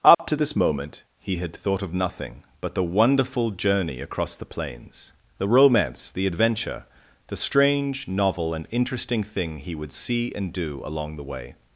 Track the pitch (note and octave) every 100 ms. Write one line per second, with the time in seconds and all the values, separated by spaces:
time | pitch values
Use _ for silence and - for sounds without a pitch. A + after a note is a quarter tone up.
0 | D3 E3+ - D3+ D3 G#2+ F2 C#2+ D2 -
1 | _ _ - F2 F2 - G2+ G2 F2+ F#2
2 | F#2 - B1+ B1 - _ F2+ F#2 F2 F#2
3 | A#2+ C3+ C3 C3 A#2 F#2 G2+ G2 E2+ B1+
4 | C#2 - E2+ - - - D2+ A#1+ A1+ -
5 | - _ _ _ G2+ B2 C#3 A#2 C#2+ -
6 | - F#2+ F#2+ E2+ A2+ A2 - A#1 - -
7 | _ _ - G2 - C#3 C#3 C#3+ C#3+ C3+
8 | - F#2+ G2 F2 E2 D#2+ D#2+ A#2+ B2 B2+
9 | - A#2 G2+ - E2+ D2+ D2 D#2 D2+ -
10 | - A#2+ A#2+ - F#2+ F2+ D#2+ C#2 A#1 D#2
11 | D2+ D2+ C#2 C2 B1 - _